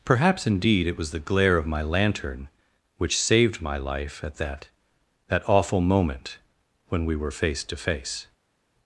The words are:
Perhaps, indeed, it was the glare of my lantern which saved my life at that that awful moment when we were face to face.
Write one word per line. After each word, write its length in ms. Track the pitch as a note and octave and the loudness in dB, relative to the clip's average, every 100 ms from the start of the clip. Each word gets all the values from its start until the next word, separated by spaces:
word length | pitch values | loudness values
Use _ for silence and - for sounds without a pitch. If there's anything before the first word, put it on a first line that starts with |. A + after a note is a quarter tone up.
Perhaps, 440 | - B2 F3 F#3 - | 2 4 4 2 0
indeed, 400 | G2 A2+ G2+ E2 | 2 4 2 2
it 100 | - | -4
was 140 | D#2 | -6
the 80 | D#2+ | -8
glare 380 | - G2 G2 F2 | -2 4 4 4
of 100 | D#2 | 0
my 160 | D#2 | -4
lantern 680 | D2+ F2 G#2 F#2+ C#2 B1+ C#2 _ _ _ _ _ | -2 0 0 -2 -8 -10 -14 _ _ _ _ _
which 220 | E2+ - | -4 -2
saved 420 | - A2+ A#2 - | 4 4 4 0
my 160 | D#2 C#2+ | -6 -6
life 460 | C2+ C#2 C#2+ - | -4 -6 -6 -8
at 140 | D#2+ - | -12 -6
that 320 | D2+ C#2 - _ _ _ _ _ _ | -8 -8 -16 _ _ _ _ _ _
that 200 | F#2 - | -2 4
awful 340 | G2+ F#2 G2 | 4 4 0
moment 580 | F2+ G2 E2+ C2 - - _ _ _ _ _ | 4 4 2 -4 -12 -18 _ _ _ _ _
when 180 | F2+ | -4
we 100 | E2 | -2
were 160 | D2+ D2 | -2 -4
face 320 | - E2+ C#2 | -2 -4 -4
to 140 | - - | -10 -6
face. 500 | - D2 - - - _ _ _ _ _ | -4 -4 -6 -12 -14 _ _ _ _ _